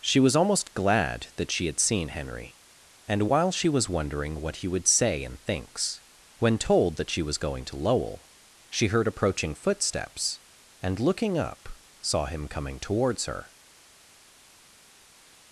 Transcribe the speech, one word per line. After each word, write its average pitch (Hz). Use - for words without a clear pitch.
She -
was 131
almost 190
glad 95
that 87
she 87
had 73
seen 87
Henry; 62
and 104
while 165
she -
was 139
wondering 76
what 78
he -
would 90
say 87
and 64
thinks, -
when 113
told 107
that 78
she 90
was 73
going 65
to -
Lowell, 73
she -
heard 110
approaching 95
footsteps, -
and 92
looking 185
up, -
saw 78
him 73
coming 69
towards 117
her. 50